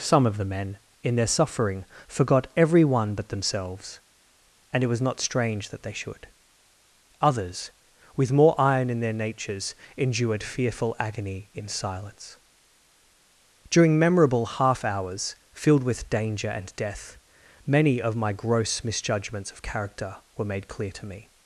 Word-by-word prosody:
Some 150 -6 +5
of 105 -3 0
the 100 - -3
men, 95 +1 -7 0.2
in 120 - 0
their 115 -1 +2
suffering, 105 - +1 0.2
forgot 135 -1 +3
every 165 0 +7
one 120 -8 +2
but - - -8
themselves, 95 -1 -4 0.7
and 125 - +2
it - - +2
was 120 0 -1
not 130 0 -1
strange 110 -4 -1
that - - -14
they - - -9
should. - - -10 0.9
Others, 110 -11 0 0.5
with 135 -2 +1
more 150 +3 +7
iron 135 -2 +4
in 120 -1 -2
their 115 -1 -2
natures, 110 -3 -5 0.2
endured 120 -5 0
fearful 115 0 -3
agony 105 -2 -7
in 105 - -11
silence. 100 0 -8 1.3
During 165 -2 +7
memorable 155 -9 +5
half 130 -2 +1
hours, 95 -1 -4 0.2
filled 150 -3 +4
with 120 -3 -3
danger 110 -1 -2
and 100 -2 -8
death, 105 -2 -8 0.5
many 140 -3 +4
of 115 -1 -2
my 105 -3 -1
gross 115 +1 0
misjudgments 105 -2 -3
of - - -20
character 100 -2 -7 0.2
were 110 - -4
made 100 -1 -6
clear 105 -3 -7
to - - -13
me. 100 +2 -15
110 Hz, 150 wpm, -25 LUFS, 100-130 Hz, 1.3 s, every